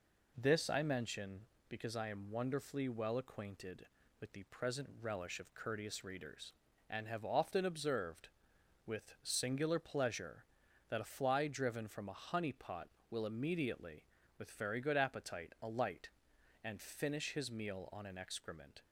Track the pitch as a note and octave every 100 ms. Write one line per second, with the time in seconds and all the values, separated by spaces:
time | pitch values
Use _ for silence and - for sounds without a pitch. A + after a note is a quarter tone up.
0 | _ _ _ - C3 E3 - B2+ D#3 B2+
1 | A2+ - G2 F#2+ A2 _ _ - A#2 A2+
2 | A2 G2+ G2+ A2 B2+ C#3 - C#3 C3+ A2+
3 | A2 A#2+ B2+ - G2+ G2 F#2 F2+ - _
4 | - _ A2 G2+ F#2+ - B2 B2+ C3+ A2+
5 | A2+ G2+ F2+ - F2+ - A#2+ G#2+ G#2 -
6 | G2 F#2 D#2 - - - _ _ _ A2
7 | A2 A2+ G#2 B2 E3 G3 F#3 D#3+ C#3+ B2
8 | F2 D#2+ - _ - - _ - - G#2+
9 | - - - - B2+ C3+ D#3 E3 - D3
10 | B2 G#2 E2+ - - - - - _ A2+
11 | - - C3 C3+ D3+ C3 C3 A#2 G#2+ -
12 | G2 F#2+ - F3 E3 - - F2 D#2+ -
13 | _ A#2 G#2+ A2 D3 F3 C3 - E2+ D#2
14 | - - - - A2+ - G#2 A#2 C#3 C#3+
15 | C3+ A2 - F#2 E2 - A2+ A2+ A2+ D#2
16 | - - _ - - - A2 G#2 - -
17 | D3 D3 - D3+ B2+ A2+ G#2 F#2+ F2+ G2+
18 | G2 F2+ F#2 - - E2 C#2+ - -